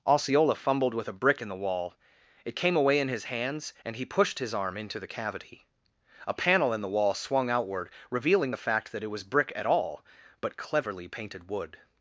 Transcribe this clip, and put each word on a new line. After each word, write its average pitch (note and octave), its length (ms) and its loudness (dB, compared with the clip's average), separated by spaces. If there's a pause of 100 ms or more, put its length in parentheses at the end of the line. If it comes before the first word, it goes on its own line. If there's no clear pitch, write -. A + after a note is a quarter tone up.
Osceola C#3+ 500 4
fumbled C3+ 380 2
with A2+ 140 -4
a G#2+ 60 -8
brick B2 280 2
in A2 80 -8
the G2 60 -4
wall, F#2 400 -2 (500)
it A#2 100 -6
came F3+ 200 0
away C#3+ 240 6
in C#3 80 0
his A#2+ 180 -4
hands C3 580 -6
and A2+ 120 -8
he B2+ 100 -6
pushed - 340 2
his A2+ 140 -4
arm G2 240 -4
into G#2+ 220 -8
the F#2 80 -10
cavity. - 580 -8 (640)
A G#2 60 -2
panel F3 400 4
in A2 80 -2
the G2+ 60 -4
wall G2+ 260 4
swung C3 360 0
outward, G2 400 -2 (220)
revealing C3+ 420 2
the A#2 60 -4
fact - 360 -2
that G#2+ 100 -6
it G#2+ 60 -6
was G#2 140 -6
brick B2+ 320 0
at G#2 120 -4
all, G2 360 0 (380)
but - 160 -4
cleverly G#2 520 -2
painted G2 400 -12
wood. F#2+ 300 -6 (220)